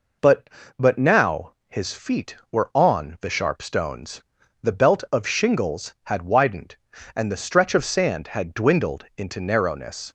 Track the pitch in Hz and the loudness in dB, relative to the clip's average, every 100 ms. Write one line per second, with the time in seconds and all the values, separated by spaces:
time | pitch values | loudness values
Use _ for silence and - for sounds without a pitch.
0 | _ _ 143 135 _ - - - 127 127 | _ _ 4 4 _ -20 -20 2 2 4
1 | 139 208 104 78 82 _ _ 113 95 - | 4 4 2 -2 -10 _ _ -8 -8 -8
2 | - 247 - - _ 113 104 139 175 98 | -4 -4 -6 -18 _ -2 0 2 2 2
3 | 73 82 92 - 85 - - 101 80 62 | -6 -10 -8 -2 -4 -4 -4 -4 -4 -8
4 | - - _ _ _ _ 113 98 135 175 | -14 -18 _ _ _ _ -4 4 4 4
5 | - 123 - - 226 208 90 78 - _ | 0 -4 -2 -2 0 0 -2 -6 -12 _
6 | - 101 87 117 139 92 - - _ - | -6 -6 2 2 2 -2 -16 -20 _ -20
7 | - - 110 95 - 180 185 175 - - | -10 -6 -4 -4 2 2 4 0 0 -2
8 | 175 82 76 110 87 - 117 175 98 69 | 0 -2 -8 -8 -6 0 2 2 0 -6
9 | - - 98 - 92 110 90 71 58 - | -14 -10 -10 -6 -2 0 0 -4 -12 -14
10 | - | -16